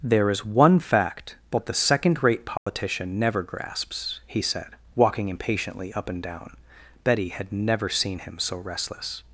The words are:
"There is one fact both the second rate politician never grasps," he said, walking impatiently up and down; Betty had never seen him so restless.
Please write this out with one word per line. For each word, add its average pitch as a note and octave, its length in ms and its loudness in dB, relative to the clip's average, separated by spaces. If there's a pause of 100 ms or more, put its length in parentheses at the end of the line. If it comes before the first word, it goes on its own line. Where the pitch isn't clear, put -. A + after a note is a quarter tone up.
"There A2 260 4
is G2+ 160 -2
one C#3+ 340 6
fact - 560 0 (160)
both B2 140 0
the - 80 -6
second D3+ 500 2
rate A#2 220 4
politician - 760 -6
never A2 240 2
grasps," - 840 -8
he A2 140 -2
said, - 280 -4 (260)
walking G#2+ 340 4
impatiently F#2+ 680 -6
up G#2 160 -6
and F2+ 120 -6
down; F2 340 -12 (460)
Betty A2 260 2
had F#2+ 240 -8
never G#2 360 0
seen F#2+ 300 -2
him F2 220 -12
so - 180 -4
restless. - 680 -8 (100)